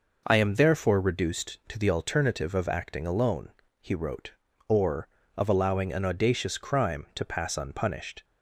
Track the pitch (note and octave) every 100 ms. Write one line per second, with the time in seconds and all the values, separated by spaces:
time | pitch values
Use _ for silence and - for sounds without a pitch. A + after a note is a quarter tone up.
0 | _ _ - A2+ G#2 G2 D3+ D#3 - G2+
1 | F#2+ F2 E2 E2+ - - _ G#2+ G2+ E2
2 | - D3+ C#3 - D#2+ F#2+ E2+ F2 - -
3 | E2 F#2 B2 D#2 G1+ _ _ _ - F2+
4 | D#2 B1 - _ _ _ - G#2+ F#2 C#2+
5 | - _ _ - G#2 F#2+ F#2+ F#2+ F#2+ -
6 | F#2+ F2 A2+ B2+ F#2 - - C#3 G#2 C#2+
7 | C#2+ - - - E2+ - C#2 - G#2+ C#2
8 | - - _ _